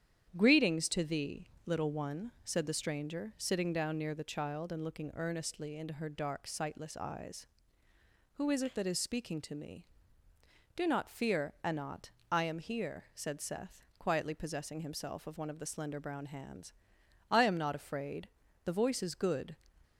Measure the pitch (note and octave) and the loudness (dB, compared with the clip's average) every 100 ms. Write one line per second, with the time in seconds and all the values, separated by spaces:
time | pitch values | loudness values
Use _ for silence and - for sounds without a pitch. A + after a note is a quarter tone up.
0 | _ _ - E3+ A3+ D4+ G#3+ D#3+ D#3+ - | _ _ -14 6 10 10 8 4 2 0
1 | D#3 D#3+ C#3+ - F3+ - - D#3+ D#3 D3+ | 2 0 0 -6 -14 -14 -2 0 2 0
2 | C#3+ D3+ A#3 - - F3 D3+ D#3 - D3 | -2 -4 -6 -10 -2 -2 0 -2 -2 -2
3 | D3 E3 G#3+ - - F3+ F3 E3 D#3 D#3 | -4 -6 -8 -6 0 2 2 2 0 0
4 | D#3 D#3 D3+ - D3 D3 E3+ D#3+ D#3+ - | -2 -4 -4 -2 -2 -2 -4 -4 -4 -4
5 | D3+ - E3 E3 D#3 - D3+ D3+ D#3 D3 | -8 -2 -2 -2 -4 -6 -8 -6 -8 -6
6 | D#3 D3 D3 C#3 - - D3+ - - - | -6 -2 -2 -2 -6 -4 -4 -4 -10 -6
7 | - - - - - _ _ _ _ _ | -6 -6 -8 -12 -16 _ _ _ _ _
8 | _ _ _ - C#4+ C#4 B3+ - F#3 F3 | _ _ _ -2 2 4 2 0 0 0
9 | - A#3+ - D#3+ - D3 - F#2 - - | 0 -2 -2 -6 -4 -10 -10 -14 -18 -20
10 | - - - - - - _ - F4 A3+ | -20 -20 -20 -20 -20 -20 _ 0 4 4
11 | - - A#3 F3 C#3+ - F3 D3+ C#3 - | 2 0 2 4 0 -2 -2 0 -4 -8
12 | - _ _ E3+ E3 E3 D#3+ A#3 E3+ C#3 | -14 _ _ 2 2 -2 -4 -2 -2 -6
13 | - - D#3+ D3 - - F#3 - - _ | -14 -6 -6 -4 -6 -6 -8 -16 -20 _
14 | - D#3+ D3+ D#3 D#3 D#3 - D#3 D#3 D#3 | 2 2 2 -4 -4 -4 -6 -6 -6 -6
15 | C#3+ - - D#3 D3+ D3+ D3+ - D3+ C#3+ | -6 -6 -8 -6 -6 -6 -8 -4 -4 -4
16 | C#3+ C#3+ C#3+ C#3 C3+ - - - _ _ | -6 -6 -8 -8 -10 -12 -14 -20 _ _
17 | _ - _ A3 A#3+ F3 D3 D3 - C#3+ | _ -20 _ 6 8 6 2 -2 -4 -4
18 | C#3+ D3 F3 _ - _ - F3 B3 B3 | -4 -6 -10 _ -20 _ -2 2 2 2
19 | F3+ - F#3+ C3+ - - - - - | -2 2 2 2 -2 -14 -20 -20 -20